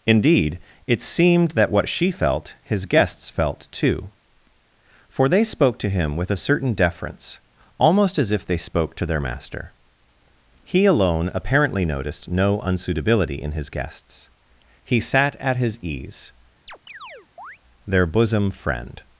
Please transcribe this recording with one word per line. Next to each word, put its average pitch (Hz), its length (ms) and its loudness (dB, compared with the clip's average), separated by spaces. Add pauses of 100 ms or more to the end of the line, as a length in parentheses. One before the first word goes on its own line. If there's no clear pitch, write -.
Indeed, 110 540 4 (280)
it 117 140 0
seemed 175 500 2
that 110 200 2
what 101 180 2
she 180 220 -2
felt 73 520 -2
his 95 220 -4
guests - 440 0
felt - 420 -4
too. 98 380 -2 (1000)
For 135 200 0
they 190 140 4
spoke 135 360 2
to 107 100 -2
him 80 280 0
with 90 140 -2
a 98 60 0
certain 131 360 0
deference, - 640 -4 (400)
almost 185 380 4
as 110 140 0
if 104 140 0
they 87 120 -2
spoke - 380 -2
to - 100 -4
their 78 160 -2
master. - 520 -8 (920)
He 190 220 2
alone 90 480 4
apparently 101 520 0
noticed 71 440 -4
no 98 300 2
unsuitability 87 800 0
in 73 120 -6
his 76 180 -6
guests. - 600 -10 (540)
He 120 160 0
sat 139 380 0
at 127 200 -4
his 120 260 -2
ease, - 480 -8 (1600)
their 95 200 2
bosom 104 440 0
friend. - 520 -8 (180)